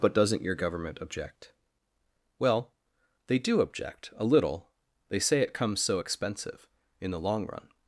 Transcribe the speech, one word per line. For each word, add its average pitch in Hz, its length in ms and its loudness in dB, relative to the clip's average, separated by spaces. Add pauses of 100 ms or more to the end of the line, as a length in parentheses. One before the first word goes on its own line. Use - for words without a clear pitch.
But 110 140 2
doesn't 104 260 4
your 92 140 -2
Government 82 440 -4
object?" - 540 -12 (840)
"Well, 120 340 2 (540)
they 131 100 2
do 196 240 2
object, - 540 -4
a 110 100 -2
little. 113 460 2 (380)
They 101 100 0
say 143 220 2
it 123 120 0
comes 104 260 -2
so 98 200 0
expensive, - 720 -6 (320)
in 92 100 -4
the 87 80 -4
long 101 280 -2
run. - 200 -12 (200)